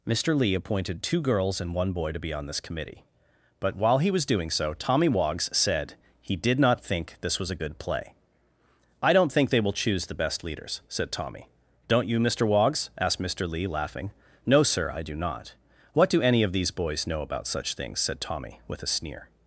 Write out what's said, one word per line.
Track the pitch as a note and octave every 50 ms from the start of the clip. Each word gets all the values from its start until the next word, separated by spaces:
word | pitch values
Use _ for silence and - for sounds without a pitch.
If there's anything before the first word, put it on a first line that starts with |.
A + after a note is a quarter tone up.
| _
Mister | A#2+ A#2 - - E3 D#3
Lee | C#3+ B2+ G2+ F#2
appointed | F#2 - - A2 F#2+ F2+ - F2+ - -
two | - E3+ F3
girls | D3 C3+ A2+ G2 F#2+ G2 F#2+ -
and | F2+ E2+ E2+
one | F2+ F#2 F#2+
boy | F2+ F2 D#2+ D#2
to | D#2 D#2+
be | D#2 D#2+ D2+
on | D2 C#2+
this | C#2+ D2 -
committee; | - - F2 D#2+ D2 - - - _ _ _ _ _ _ _ _ _ _ _ _
but | G2+ G2 -
while | F#2 G#2 A2+ B2+ C3+
he | D#3 G3+
was | F#3 F#3 C#3+
doing | - B2 F#2+ E2 D#2+
so, | - - D#2 D2+ D#2
Tommy | - - - B2+ C#3+ E3+
Woggs | E3 A#2+ F#2+ D#2+ D2+ D#2+ - - - -
said | - - G#2 E2+ D2+ C#2+ - - _ _ _ _ _
he | _ - G2
did | E2 - A#2 B2+ C3+
not | C#3+ B2 B2 - -
think | - G2 E2+ E2 - - -
this | - F2 -
was | - F#2+ E2+
a | F#2 F2
good | D#2+ D2+ C#2 -
play. | - F2+ D#2 A#1 - - - _ _ _ _ _ _ _ _ _ _ _ _ _ _ _ _ _
"I | - C#3+
don't | F3 F#3+ F3+ D3
think | - D#3 C#3 A#2
they | C3+ A#2+
will | G#2 G2+
choose | G2 - - A2 G2+ F2+ -
the | - D#2+
best | D#2+ D#2+ D#2 - - -
leaders," | E2+ D2+ - - - - - _ _
said | - - E2+ -
Tommy. | - - D#2 C2 A1 - - _ _ _ _ _ _ _ _ -
"Don't | A2+ A#2+ A#2
you, | G2 A#2 A#2
Mister | A#2 A#2+ - - A#2+
Woggs?" | G#2+ G#2 G#2 G#2+ C3 D#3 - - - _
asked | - F#2 F2 - -
Mister | F2+ F2+ - - F#2+ E2+
Lee, | E2 D#2+ F#2
laughing. | F#2+ D#2+ D2+ D2+ D2+ - C2+ F#2 G2+ - _ _ _ _ _ _
"No, | A#2 C3 D3
sir, | D3 - - - E2 D2
I | - D#2+
do | E2 D#2 D2+
not. | D2+ F2 E2+ C2 A1+ - - - _ _ _ _ _ _ _ _
What | D3 F#3 F#3
do | - E3
any | B2 B2+ B2 A#2 G#2+
of | F#2+
these | F2 F#2+ F2+ -
boys | - - F2 D#2 D2+ D2+ - F2
know | D#2+ D#2
about | C#2+ C2 C#2 C2 - -
such | - - - - -
things!" | - C2+ A1+ G1+ -
said | - - - C#2
Tommy, | - - E2+ D2 B1+ A1+ - - - -
with | - - -
a | -
sneer. | - - - D2+ C2 - - _ _ _ _